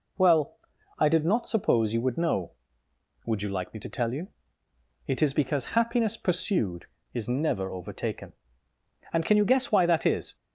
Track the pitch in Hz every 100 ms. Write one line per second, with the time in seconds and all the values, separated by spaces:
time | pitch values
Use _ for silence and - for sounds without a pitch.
0 | _ - 185 165 143 _ _ _ _ -
1 | 151 160 151 233 - 220 - 120 110 113
2 | 127 123 170 107 87 _ _ _ _ _
3 | _ _ - 107 101 95 90 107 107 -
4 | 117 131 190 _ _ _ _ _ _ _
5 | - 131 147 139 139 143 - 226 233 240
6 | 226 - - 170 - 190 101 87 - _
7 | _ 120 110 127 156 104 95 92 90 -
8 | 113 - 95 _ _ _ _ _ _ _
9 | - 165 160 208 208 175 - 202 175 165
10 | 170 98 - - _